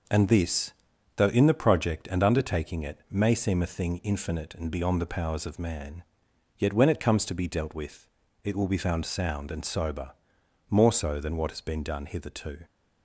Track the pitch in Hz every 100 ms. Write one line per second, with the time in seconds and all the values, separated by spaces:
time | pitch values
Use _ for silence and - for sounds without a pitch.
0 | - 104 98 113 82 - - _ _ _
1 | _ - 101 120 147 156 117 90 85 80
2 | - 92 98 120 - 87 78 85 73 -
3 | _ 98 107 117 - 90 85 - 87 87
4 | 107 98 - 85 78 - 82 87 87 90
5 | 82 - 82 78 80 - 85 78 71 82
6 | _ _ _ _ _ _ 101 101 143 151
7 | 120 107 - 87 87 85 78 78 76 -
8 | _ _ _ _ 104 98 95 95 92 82
9 | 80 - 87 73 71 80 - 95 78 71
10 | 67 _ _ _ _ _ _ 101 113 -
11 | 78 73 76 80 78 - - 78 76 73
12 | 73 85 76 - 78 71 82 _ _ _